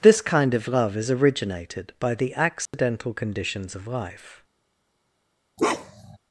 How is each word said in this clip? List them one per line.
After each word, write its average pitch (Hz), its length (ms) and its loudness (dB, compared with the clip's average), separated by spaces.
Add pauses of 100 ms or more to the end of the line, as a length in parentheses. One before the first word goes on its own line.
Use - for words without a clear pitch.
This 214 160 10
kind 139 360 2
of 110 120 -2
love 117 300 0
is 113 140 -2
originated 104 880 0
by 120 160 -2
the 131 180 -2
accidental 123 800 -4
conditions 101 640 -6
of 95 100 -14
life. 113 540 -10 (1900)